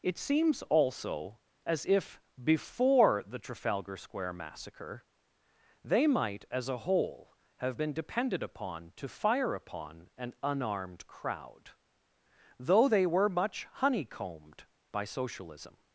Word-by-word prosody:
It 180 -1 -1
seems 310 +2 +2
also 120 - +1 0.3
as 165 -4 -1
if 195 0 +2 0.2
before 230 - +5
the - - -8
Trafalgar 100 -1 -4
Square 90 -1 -6
massacre 85 -3 -11 0.8
they 285 +6 +4
might 120 - +1
as 130 0 -3
a 130 -2 -2
whole 185 +8 0 0.3
have 130 +1 -3
been 155 -1 -1
depended 230 - -2
upon 85 -1 -8
to 135 - -8
fire 235 - +1
upon 80 +2 -11
an 125 -1 -7
unarmed 105 -11 -3
crowd, - - -8 0.9
though 195 - +6
they 205 -8 +5
were 185 +4 +4
much 185 +2 -1
honeycombed 100 - -3 0.3
by 105 0 -2
Socialism. 105 - -8
130 Hz, 120 wpm, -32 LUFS, -, 0.9 s, though